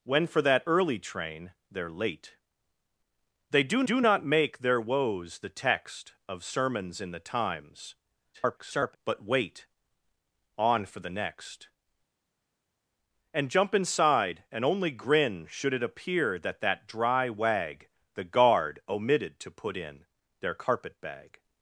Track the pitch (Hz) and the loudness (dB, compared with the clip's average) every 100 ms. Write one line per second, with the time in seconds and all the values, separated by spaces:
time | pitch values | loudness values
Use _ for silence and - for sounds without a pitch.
0 | 120 143 170 160 139 131 - 170 180 107 | 2 2 4 2 6 4 4 2 2 -2
1 | - 95 80 80 85 _ _ 95 85 82 | -4 -6 -6 -8 -14 _ _ -6 -6 -4
2 | 107 78 - _ _ _ _ _ _ _ | -4 -4 -16 _ _ _ _ _ _ _
3 | _ _ _ _ _ 143 135 240 269 254 | _ _ _ _ _ 2 2 0 2 4
4 | 233 202 151 156 143 - 123 123 110 135 | 4 4 4 2 2 0 0 0 2 0
5 | 135 95 85 - 98 - 135 95 - - | 0 -2 -6 -12 -12 -2 0 0 -4 -18
6 | - _ - 90 - 135 131 117 92 85 | -18 _ -12 -12 -6 -2 -2 -2 -6 -8
7 | 92 85 - 123 104 80 73 78 - - | -10 -10 -6 -2 -2 -4 -10 -20 -20 -20
8 | _ _ _ - 123 - - 147 123 _ | _ _ _ -4 -4 -4 -6 -4 -4 _
9 | - 110 104 131 92 - - _ _ _ | -4 -4 0 0 0 -10 -20 _ _ _
10 | _ _ _ _ _ - 113 117 98 104 | _ _ _ _ _ 0 2 2 -2 -10
11 | 90 92 92 - - - - _ _ _ | -10 -6 -6 -8 -18 -18 -20 _ _ _
12 | _ _ _ _ _ _ _ _ _ _ | _ _ _ _ _ _ _ _ _ _
13 | _ _ _ 151 139 190 196 208 180 - | _ _ _ -4 0 2 2 0 0 4
14 | 156 131 95 85 _ 117 131 196 175 113 | 4 4 2 -4 _ -2 0 0 -4 -6
15 | 110 151 135 90 80 - 139 131 117 - | 2 2 2 -2 -12 -4 -2 -2 -4 -6
16 | - 180 123 90 98 - 104 92 - 110 | -4 -2 -2 -2 -6 -2 -2 -2 -6 -2
17 | 117 127 127 104 113 104 80 73 - _ | 0 2 -2 0 0 0 -2 -10 -20 _
18 | _ - 90 123 123 101 76 73 - 104 | _ -12 -2 6 8 8 2 -8 -6 -4
19 | 113 147 107 _ - - 107 92 78 71 | 0 0 0 _ -16 -10 -8 -6 -10 -14
20 | _ _ _ _ 92 82 - 120 - _ | _ _ _ _ -6 -4 -2 -2 -4 _
21 | 78 69 71 - _ _ | -12 -12 -18 -20 _ _